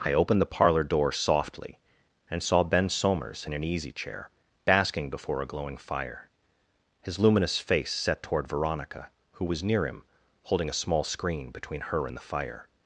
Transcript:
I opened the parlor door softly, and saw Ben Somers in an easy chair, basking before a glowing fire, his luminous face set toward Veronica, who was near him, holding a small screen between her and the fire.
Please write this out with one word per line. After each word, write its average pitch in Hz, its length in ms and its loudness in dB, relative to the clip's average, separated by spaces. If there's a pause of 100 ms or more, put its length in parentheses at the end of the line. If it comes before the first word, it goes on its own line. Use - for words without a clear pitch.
I 71 100 2
opened 87 280 4
the - 160 -2
parlor 80 260 6
door 73 280 2
softly, - 640 -2 (520)
and 87 120 -4
saw 90 220 4
Ben 90 260 2
Somers 78 560 -2
in 76 80 -6
an 73 120 -4
easy 80 260 -4
chair, - 400 -12 (340)
basking 90 460 2
before 73 300 -4
a 67 60 -4
glowing 71 300 -8
fire, 67 520 -8 (720)
his 87 180 -8
luminous 104 400 4
face - 340 0
set - 300 -2
toward 78 240 -4
Veronica, 76 640 -4 (240)
who - 120 -4
was 85 180 -2
near 101 240 0
him, - 160 -10 (400)
holding 85 260 0
a - 140 -6
small 82 200 2
screen 73 480 -6
between - 300 -10
her 73 260 -2
and 64 100 -8
the - 120 -14
fire. 64 420 -6 (160)